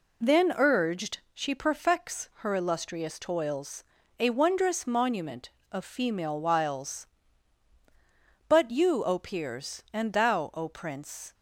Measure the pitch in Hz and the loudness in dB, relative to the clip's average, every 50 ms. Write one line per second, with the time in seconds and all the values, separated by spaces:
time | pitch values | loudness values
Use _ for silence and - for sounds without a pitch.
0 | _ _ _ _ 233 240 294 339 370 349 - - 254 294 262 202 165 165 175 185 | _ _ _ _ 2 6 6 6 6 4 4 4 4 4 6 4 2 0 -2 -4
1 | 220 - - - _ _ _ - - - 277 - - 311 294 - - 330 349 339 | -6 -8 -8 -10 _ _ _ -8 -4 -4 -4 0 0 0 0 2 2 2 2 2
2 | - - - - - _ _ - - 202 196 190 175 175 170 165 - - 180 165 | 0 -12 -12 -12 -12 _ _ -8 -4 -2 -2 0 0 0 -2 -2 -4 -8 -6 -6
3 | 165 151 - - - - 175 170 156 147 147 139 143 - - - - _ _ _ | -6 -6 -8 -10 -6 -4 -2 -2 -2 -2 -4 -6 -8 -10 -14 -16 -18 _ _ _
4 | _ _ _ - 226 247 226 247 302 349 381 370 381 370 330 - - 247 233 240 | _ _ _ 0 0 0 4 4 2 4 4 2 2 0 0 -2 -4 -2 0 0
5 | 247 254 240 196 165 151 120 123 - - _ _ _ _ - 190 - - - - | 0 0 -2 -4 -4 -6 -10 -12 -14 -18 _ _ _ _ -8 -8 -8 -8 -6 -4
6 | 247 247 220 190 165 151 151 151 156 165 170 160 156 147 139 131 139 - - - | -2 -2 -2 -2 -2 -2 -4 -2 2 2 2 2 2 0 -2 -4 -8 -10 -12 -12
7 | - _ _ _ _ _ _ _ _ _ _ _ _ _ _ _ _ _ _ _ | -14 _ _ _ _ _ _ _ _ _ _ _ _ _ _ _ _ _ _ _
8 | _ _ _ _ _ _ _ _ _ _ 302 320 320 233 240 262 349 370 320 220 | _ _ _ _ _ _ _ _ _ _ 6 6 6 4 2 2 4 4 4 2
9 | - 175 185 175 - - 208 175 156 131 117 123 143 - - - _ _ - 214 | 2 0 -2 -2 -4 -6 -6 -6 -4 -4 -6 -8 -8 -10 -12 -12 _ _ -6 -4
10 | 226 220 196 208 220 240 214 175 147 - - 160 160 156 _ - - 160 139 139 | -4 0 2 2 4 4 2 0 -2 -4 -6 -8 -8 -8 _ -10 -10 -8 -8 -10
11 | 147 - - - - - _ _ | -12 -14 -14 -14 -16 -18 _ _